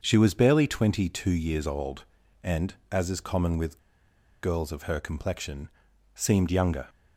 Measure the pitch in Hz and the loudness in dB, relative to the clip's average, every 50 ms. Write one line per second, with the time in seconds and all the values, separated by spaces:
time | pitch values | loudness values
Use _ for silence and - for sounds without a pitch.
0 | - - - 107 110 104 - - 123 127 147 156 147 135 - - 110 107 95 - | 0 4 6 6 6 6 4 4 4 6 6 4 2 0 0 2 2 2 2 2
1 | 95 85 - - - 98 90 85 80 80 80 78 71 76 71 73 69 69 69 67 | -2 -2 -4 -4 -2 0 0 0 0 0 -2 -2 -2 -4 -4 -4 -6 -6 -8 -10
2 | - _ _ _ _ _ _ _ - 92 85 80 85 98 - _ _ _ 104 95 | -16 _ _ _ _ _ _ _ -4 -2 -2 0 -2 -4 -6 _ _ _ -2 -2
3 | 87 87 95 - - - - 92 87 85 85 80 82 78 - _ _ _ _ _ | -2 -2 -6 -8 -6 -4 -2 0 0 0 0 -2 -4 -6 -8 _ _ _ _ _
4 | _ _ _ _ _ _ _ _ - 92 85 82 80 - 80 73 - - 82 73 | _ _ _ _ _ _ _ _ -4 -2 -2 -2 -4 -6 -8 -10 -6 -6 -6 -6
5 | - - 80 76 - 95 87 - - - 71 69 73 - _ _ _ _ _ _ | -6 -8 -10 -6 -6 -6 -6 -6 -8 -10 -10 -12 -12 -14 _ _ _ _ _ _
6 | _ _ _ - - - 107 98 92 82 90 92 92 87 82 65 65 - _ _ | _ _ _ -8 0 2 2 2 4 2 2 2 2 2 0 -2 -6 -12 _ _
7 | _ _ _ | _ _ _